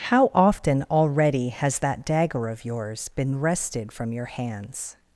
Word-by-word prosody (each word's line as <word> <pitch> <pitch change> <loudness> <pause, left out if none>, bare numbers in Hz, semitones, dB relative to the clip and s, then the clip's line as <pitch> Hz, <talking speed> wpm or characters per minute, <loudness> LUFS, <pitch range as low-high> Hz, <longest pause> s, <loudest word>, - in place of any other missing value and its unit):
How 255 +1 +5
often 180 -7 +4
already 150 -5 +3
has 140 +2 -1
that 140 -2 -2
dagger 155 -7 0
of 115 +1 -10
yours 110 -2 -6
been 135 -1 -3
wrested 145 -8 -1
from 115 -1 -6
your 120 +1 -6
hands? 120 -2 -8
135 Hz, 150 wpm, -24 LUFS, 120-155 Hz, -, How